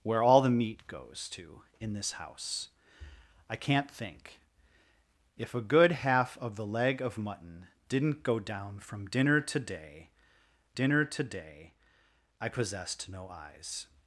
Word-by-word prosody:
Where 115 +1 +1
all 130 +3 +10
the 130 - +3
meat 120 -3 0
goes - - -11
to - - -14 0.2
in 110 -1 -7
this 100 -1 -3
house, - - -7 0.8
I - - -4
can't 140 0 +1
think. 145 - -13 1.0
If - - -9
a 125 - -1
good 160 +10 +7
half 125 -3 +2
of 120 -5 -7
the 110 0 -7
leg 125 +5 0
of 120 -4 -5
mutton 90 -4 -10 0.2
didn't 145 +3 0
go 115 -3 +1
down 100 -1 -9
from 100 -1 -12
dinner 140 +7 +4
to 150 0 -2
day 80 - -12 0.6
dinner 145 +4 +3
to 150 0 -4
day, 80 - -13 0.7
I - - -2
possessed - - -5
no 95 0 -13
eyes." - - -10
115 Hz, 150 wpm, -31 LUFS, 100-135 Hz, 1.0 s, all